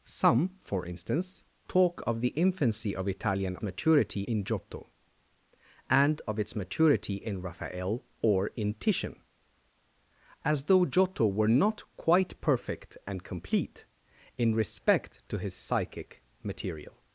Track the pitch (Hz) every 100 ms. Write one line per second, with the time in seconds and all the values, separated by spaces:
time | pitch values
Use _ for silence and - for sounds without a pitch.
0 | - - 180 123 185 - - 95 - 85
1 | - 135 185 - _ _ - 180 180 -
2 | - 117 120 - 185 180 127 - 104 95
3 | 95 92 107 98 92 90 101 - 160 156
4 | 104 101 101 110 98 107 _ - - _
5 | _ _ _ _ _ _ _ - _ 131
6 | 143 151 - 107 104 107 90 - 160 117
7 | - 98 110 95 87 - 82 90 92 123
8 | _ _ 113 95 104 - 104 - - -
9 | - - _ _ _ _ _ _ _ _
10 | _ _ _ - - 147 - 190 165 180
11 | 185 - 110 98 107 120 202 - - -
12 | - 180 185 - - 127 - 85 - -
13 | - 95 - 90 - 214 127 - - _
14 | _ _ - - 117 110 107 - - 185
15 | - - _ 98 95 - - 117 92 -
16 | 78 - _ _ 101 - 98 78 - _
17 | _